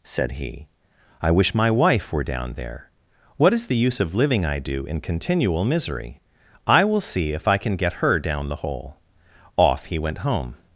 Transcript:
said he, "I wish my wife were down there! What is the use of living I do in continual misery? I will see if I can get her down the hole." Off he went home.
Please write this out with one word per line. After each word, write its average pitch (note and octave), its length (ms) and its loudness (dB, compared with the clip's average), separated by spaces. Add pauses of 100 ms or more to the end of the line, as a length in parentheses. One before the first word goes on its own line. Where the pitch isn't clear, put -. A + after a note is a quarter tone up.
said B1+ 300 -2
he, C2 340 -10 (540)
"I E2 100 2
wish F2+ 220 4
my A2+ 160 2
wife A#2+ 420 2
were D2+ 120 0
down B1 300 -6
there! A#1 360 -10 (480)
What F3 160 6
is A#3 140 -4
the B2+ 80 0
use A#2+ 240 2
of E2+ 160 -2
living A#2 300 2
I D2 140 -2
do C2+ 260 -4
in D#2 160 -4
continual F2+ 640 0
misery? C#2 520 -4 (500)
I C3 160 6
will G#3+ 180 2
see D#2+ 300 -2
if D2+ 160 -2
I G2+ 100 4
can G2+ 180 -2
get F2 180 -2
her B2 260 0
down D2 300 -4
the D2 80 -4
hole." C#2 400 -8 (600)
Off C2+ 280 4
he E2 140 -4
went D#2 200 -4
home. F2+ 360 -4 (200)